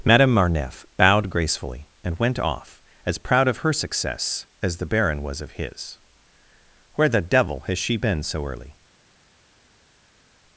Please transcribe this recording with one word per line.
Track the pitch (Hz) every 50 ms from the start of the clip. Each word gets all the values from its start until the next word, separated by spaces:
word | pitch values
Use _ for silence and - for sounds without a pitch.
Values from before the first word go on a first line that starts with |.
| -
Madame | 113 117 120 135 131 120
Marneffe | 107 92 87 82 78 67 64 - - - _ _
bowed | - 92 95 101 107 107
gracefully | 98 87 87 80 76 - - - 67 62 64 73 _ _ _ -
and | 90 85
went | 82 117 123 123 -
off, | - 82 65 - - - - - _ _ _ _ -
as | 92 -
proud | - _ - 127 127 135 131
of | 117
her | - - 156 151
success | - 85 78 - - - 71 58 - - - - - - _ _ _
as | - 92 87
the | 85 85
Baron | 80 107 110 107 85 76 73
was | 73 71 69 76
of | 76 -
his. | - - 80 60 - - - - - _ _ _ _ _ _ _ _ _ _ _ _ _ _ _ _ _ _ _ _
"Where | - 156 147
the | 117 107
devil | 85 90 135 131 117 80 71 67 -
has | - 92
she | - - - 117
been | 107 - 110 92 78 76
so | - - 78 71
early | 69 64 58 62 69 - _ _ _ _ _ _ _ _ _ _ _ _ _ _ _ _ _ _ _ _ _ _ _ _ _ _ _ _ _ _ _ _ _ _ _ _